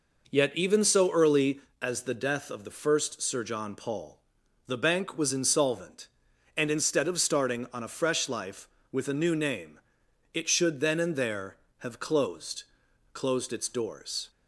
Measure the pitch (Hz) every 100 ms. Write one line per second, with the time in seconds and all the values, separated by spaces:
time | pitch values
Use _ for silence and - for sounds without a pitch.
0 | _ _ _ 139 139 165 185 214 202 196
1 | 180 165 156 143 139 139 - _ 127 123
2 | - 117 135 143 - 107 101 - 151 151
3 | - - - 127 110 110 107 101 - 104
4 | 76 - _ _ _ _ - 123 160 175
5 | 196 - 143 135 127 160 135 107 85 -
6 | - _ _ _ _ - 151 156 - 165
7 | 147 175 - 147 131 120 123 120 113 -
8 | 165 165 - 117 95 95 - _ _ 131
9 | 139 139 170 156 151 110 80 - _ _
10 | _ _ _ 165 165 - 170 143 156 160
11 | 170 139 120 104 95 - _ _ 127 113
12 | - 156 113 78 - - - _ _ _
13 | _ - 131 127 117 110 - 123 107 73
14 | - - - _